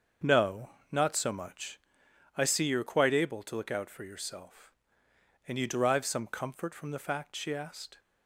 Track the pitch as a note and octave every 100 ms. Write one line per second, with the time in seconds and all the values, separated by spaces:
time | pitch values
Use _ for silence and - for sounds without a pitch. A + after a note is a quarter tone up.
0 | _ _ C#3+ C3+ G2+ G2 B2+ - _ C#3+
1 | D3+ - B2 G2 F2+ - - - _ _
2 | _ _ _ - C3+ - D#3 B2+ A#2 D#3
3 | C3+ C#3 D#3 A2+ G2+ A2+ G#2+ G#2 G2 -
4 | G2 G2 - F#2+ F2+ - - _ _ _
5 | _ _ _ _ - B2 B2 B2 B2 C#3
6 | C3 B2 A2+ - C3 - E3+ - D3 C#3+
7 | - D3 C#3+ - D#3+ C#3+ D#3 - - -
8 | _ _